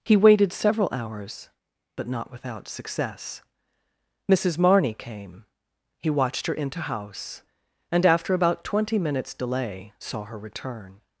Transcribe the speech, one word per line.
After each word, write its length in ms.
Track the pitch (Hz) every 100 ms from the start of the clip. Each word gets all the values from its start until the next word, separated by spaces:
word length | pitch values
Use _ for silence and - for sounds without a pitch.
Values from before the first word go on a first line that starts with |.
He 140 | - 208
waited 340 | 214 208 196
several 380 | - 208 214 190
hours, 580 | 131 110 107 98 - - _ _ _ _
but 120 | - 123
not 240 | 123 -
without 360 | 120 127 113 -
success. 760 | - - - 120 101 - - _ _ _ _ _ _ _ _ -
Missus 300 | 190 180 156
Marney 380 | 180 196 139
came; 500 | 107 131 104 98 87 - _ _ _ _ _
he 100 | 160
watched 380 | 147 127 - -
her 60 |
into 280 | 156 139 170
house; 640 | 147 113 101 - - - _ _ _ _ _
and 120 | 175
after 300 | 170 170 -
about 300 | 185 170 -
twenty 340 | - 208 208 220
minutes 380 | 160 135 -
delay, 580 | - 123 127 120 95 104 _
saw 240 | - 110
her 160 | 104 110
return. 600 | 107 - 131 117 95 98 _ _